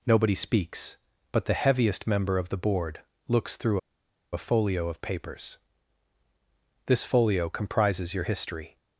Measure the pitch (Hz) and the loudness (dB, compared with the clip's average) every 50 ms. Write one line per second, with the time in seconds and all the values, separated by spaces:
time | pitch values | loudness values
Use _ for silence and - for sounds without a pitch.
0 | _ 120 113 110 110 104 98 - - - - 107 87 - - - - - - _ | _ 4 4 6 6 4 2 0 0 0 0 0 0 0 -2 -2 -2 -2 -4 _
1 | _ _ _ _ _ _ - 95 - - 95 - - 135 131 127 120 104 95 - | _ _ _ _ _ _ -2 -2 0 0 -2 2 2 2 2 4 2 2 0 0
2 | - 113 104 101 98 95 95 92 87 - 101 92 - 107 101 92 85 80 76 - | 0 0 0 0 0 0 -2 -2 -2 -4 -6 -4 -2 -2 -2 0 -4 -6 -8 -12
3 | _ _ _ _ _ - 117 117 - - - - - 117 104 95 _ _ _ _ | _ _ _ _ _ 0 0 0 0 -2 -8 -2 0 0 0 0 _ _ _ _
4 | _ _ _ _ _ _ - 82 - - 120 113 107 101 92 87 85 85 82 - | _ _ _ _ _ _ -10 -10 -2 0 0 0 2 0 -2 -2 -2 -4 -6 -8
5 | - - 98 85 - 80 71 - - - - _ _ _ _ _ _ _ _ _ | -8 -6 -6 -6 -6 -12 -8 -6 -6 -6 -6 _ _ _ _ _ _ _ _ _
6 | _ _ _ _ _ _ _ _ _ _ _ _ _ _ _ _ _ - 127 - | _ _ _ _ _ _ _ _ _ _ _ _ _ _ _ _ _ 2 2 2
7 | - - - 123 117 107 101 90 85 82 - - 107 - - 117 104 101 95 87 | 2 2 2 2 4 4 2 0 0 -2 -4 -6 -6 -2 0 2 2 2 2 0
8 | 90 87 98 92 82 - 104 - - - 85 80 80 - _ _ _ _ _ | -2 -2 -2 -2 -2 -2 -2 -2 -2 -4 -6 -10 -12 -14 _ _ _ _ _